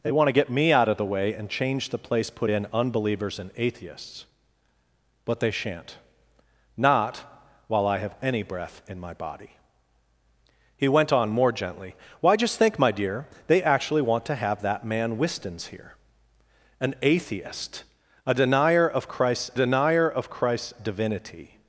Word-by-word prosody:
They - - -1
want 150 +1 +4
to 135 - +3
get 145 +1 +3
me 145 +6 +3
out 115 -6 +6
of 105 - +1
the 105 - -2
way 100 +1 -1
and 105 -2 -10
change 130 +2 -2
the 120 - -4
place 115 -1 -2
put 115 -3 -2
in 105 -1 0
unbelievers 105 -4 -1
and 95 -2 -11
atheists. 120 0 -6 1.0
But - - -3
they - - +1
shan't - - -7 0.8
not - - +3 0.5
while 105 -2 +1
I 100 -1 +1
have 100 +1 -7
any 125 -5 -1
breath 90 -3 -10
in 95 -3 -12
my 85 -1 -11
body" - - -11 1.3
He 140 - +1
went 155 +2 +4
on 120 -5 +4
more 125 +4 +3
gently, 95 -3 -8 0.2
"Why 180 +5 +6
just 235 0 0
think, 225 -5 +3
my 130 -5 +5
dear, 100 +6 -4 0.2
they 170 +4 +5
actually 145 +2 +2
want 115 -2 0
to 150 - -2
have 105 -4 -3
that 105 +2 -3
man 110 0 -2
Wistons 100 - -4
here. - - -18 0.8
An 130 +1 -1
atheist! 140 - -1 0.5
A 130 - +4
denier 145 +6 +5
of 130 -4 -4
Christ's 125 0 -1
denier 140 +6 +3
of 130 -4 -5
Christ's 120 0 -2
divinity! 110 -2 -6
120 Hz, 165 wpm, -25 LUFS, 105-135 Hz, 1.3 s, out